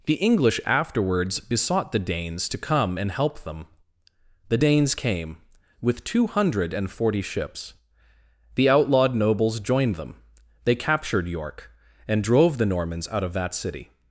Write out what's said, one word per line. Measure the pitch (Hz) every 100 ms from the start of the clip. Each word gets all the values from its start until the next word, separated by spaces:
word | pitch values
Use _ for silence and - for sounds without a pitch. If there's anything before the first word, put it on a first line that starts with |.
The | -
English | 156 208 226 123 -
afterwards | - 131 165 120 95 92 92 -
besought | - 117 - 185 -
the | 110
Danes | 92 85 85 85 -
to | -
come | - 151 104 90
and | 101
help | - 143 -
them. | - 78 80 _ _ _ _ _ _ _ -
The |
Danes | 117 147 147 143
came, | - 123 90 80 78 _ _ _ _
with | 120 120
two | - 233 226
hundred | 208 196 104 85
and | 92 95
forty | - 113 104
ships. | 92 - 73 - - - _ _ _ _ _ _ _
The | - 131
outlawed | 143 135 135 131
nobles | 120 107 107 113 110
joined | 101 131 131
them; | 82 67 - _ - _ _
they | -
captured | 123 - 156 - 104 87
York, | 82 76 - - _ _ _ -
and | 110
drove | 104 123 170 135
the | 104
Normans | 90 85 82 -
out | 110
of | 92
that | 92 90
city. | - 95 73 - _ _